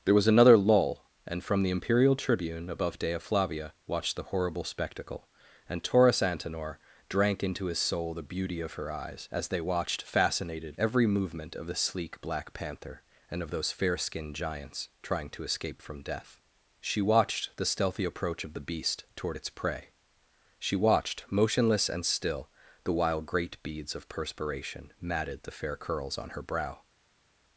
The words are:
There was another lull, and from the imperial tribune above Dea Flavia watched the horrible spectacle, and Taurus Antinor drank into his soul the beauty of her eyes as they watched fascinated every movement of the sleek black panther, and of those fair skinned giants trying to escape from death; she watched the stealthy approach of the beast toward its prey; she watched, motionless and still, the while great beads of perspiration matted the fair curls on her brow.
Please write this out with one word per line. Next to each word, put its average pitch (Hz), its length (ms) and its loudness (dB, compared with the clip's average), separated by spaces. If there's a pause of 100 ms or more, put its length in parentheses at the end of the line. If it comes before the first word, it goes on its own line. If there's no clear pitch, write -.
There 101 120 6
was 104 120 6
another 117 300 12
lull, 98 480 4 (220)
and 90 160 -6
from 98 180 0
the 95 80 2
imperial 120 460 4
tribune 87 560 -2
above 87 260 -2
Dea 85 220 -2
Flavia 80 540 0 (120)
watched 82 300 -4
the - 160 -8
horrible 90 320 -2
spectacle, - 640 -8 (420)
and 87 140 -4
Taurus 127 380 6
Antinor 80 560 -4 (300)
drank 98 360 2
into 95 220 -2
his 87 120 -2
soul 85 380 -2
the 80 80 -6
beauty 87 380 -4
of 78 120 -6
her 78 180 -6
eyes - 400 -8
as - 180 -4
they 90 120 -2
watched 87 400 -2
fascinated 85 760 -2
every 113 260 4
movement 87 500 0
of 82 120 -8
the 85 80 -4
sleek - 440 -4
black 78 340 -4
panther, 71 500 -10 (260)
and 87 140 -4
of 78 80 -6
those 80 200 -2
fair 90 240 0
skinned 78 400 -6
giants 76 540 -8 (140)
trying 78 260 -4
to - 140 -10
escape 78 400 -6
from 73 180 -12
death; - 380 -10 (400)
she - 200 -2
watched 107 580 4
the 95 80 -2
stealthy 95 380 0
approach 87 400 -4
of 78 120 -10
the 73 120 -8
beast - 380 -4 (120)
toward 85 220 -4
its - 140 -10
prey; - 400 -4 (680)
she - 160 -2
watched, 98 520 2
motionless 110 640 2
and 87 160 -4
still, 76 440 -4 (340)
the 90 100 0
while 82 280 2
great 87 420 -4
beads 76 320 -8
of 80 120 -12
perspiration 73 960 -8
matted 78 400 -4
the - 100 -12
fair 73 240 -6
curls 73 440 -6
on - 180 -10
her 71 60 -8
brow. 76 400 -6 (720)